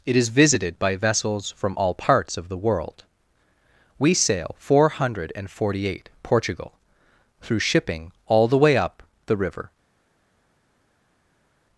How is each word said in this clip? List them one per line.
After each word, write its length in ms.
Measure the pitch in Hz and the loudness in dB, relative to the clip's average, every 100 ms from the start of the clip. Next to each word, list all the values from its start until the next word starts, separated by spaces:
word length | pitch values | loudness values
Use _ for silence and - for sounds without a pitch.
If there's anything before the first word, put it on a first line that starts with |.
It 120 | - | 2
is 140 | 123 117 | 0 2
visited 500 | 120 151 123 90 - | 4 4 4 -2 -2
by 160 | 98 | -2
vessels 560 | 95 110 107 110 104 - | 0 -2 -2 -4 -6 -8
from 240 | - 101 95 | -6 -6 -2
all 180 | 95 | -2
parts 440 | 87 - 131 - - | -2 2 2 0 -10
of 100 | 87 | -8
the 100 | 92 | -6
world. 460 | 110 92 78 - _ _ _ _ _ _ _ _ _ _ | -2 -2 -6 -14 _ _ _ _ _ _ _ _ _ _
We 160 | 143 | 0
sail 420 | 180 - 95 78 - | 2 0 -2 -4 -12
four 300 | - 143 151 | 2 4 4
hundred 460 | - 131 104 80 - 98 | 0 -4 -4 -8 -10 -12
forty 300 | - 104 98 | -4 -4 -2
eight 300 | 98 90 - _ | -4 -6 -14 _
PORTUGAL. 480 | - 120 - 87 - _ _ _ _ _ _ _ | 0 0 0 -8 -12 _ _ _ _ _ _ _
through 180 | - 110 | -4 -2
shipping 540 | - 165 - 80 82 _ _ | 0 0 -2 -10 -14 _ _
all 200 | 110 117 | 2 4
the 100 | 135 | 4
way 200 | 151 127 | 4 4
up 260 | 87 - _ _ - | 0 -6 _ _ -4
the 100 | 104 | -2
river. 360 | 92 - - _ _ _ _ _ _ _ _ _ _ _ _ _ _ _ _ _ _ _ _ | -2 -6 -16 _ _ _ _ _ _ _ _ _ _ _ _ _ _ _ _ _ _ _ _